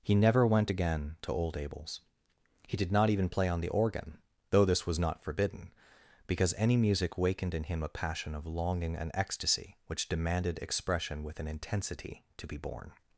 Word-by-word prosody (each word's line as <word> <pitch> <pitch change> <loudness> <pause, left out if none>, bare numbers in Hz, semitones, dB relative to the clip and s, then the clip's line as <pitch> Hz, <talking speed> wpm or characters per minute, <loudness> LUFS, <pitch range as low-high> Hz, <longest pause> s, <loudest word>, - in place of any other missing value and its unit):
He 105 - +4
never 115 +4 +7
went 110 -2 +4
again 80 -5 -1
to - - -3
old 85 -2 -2
Abel's; 75 +2 -8 0.7
he - - -4
did 100 -2 -1
not 105 +1 +6
even 100 -3 +2
play 95 0 +1
on 85 -1 -1
the 85 - -3
organ, 105 -4 -1 0.3
though 100 +1 +8
this 90 -1 +2
was 85 -1 0
not 80 -2 -1
forbidden, 100 0 -3 0.5
because 90 -1 +2
any 115 +4 +4
music 100 -6 +2
wakened 90 0 0
in 80 -1 -3
him 85 -3 -4
a 75 - -4
passion 75 - -5
of 75 - -9
longing 85 0 -2
and 80 0 -6
ecstasy 95 0 0
which - - -2
demanded 85 +1 -1
expression 75 - -2
with 75 +1 -10
an 80 - -5
intensity 80 +6 -6
to - - -10
be - - -8
borne. - - -10
90 Hz, 185 wpm, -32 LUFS, 80-100 Hz, 0.7 s, though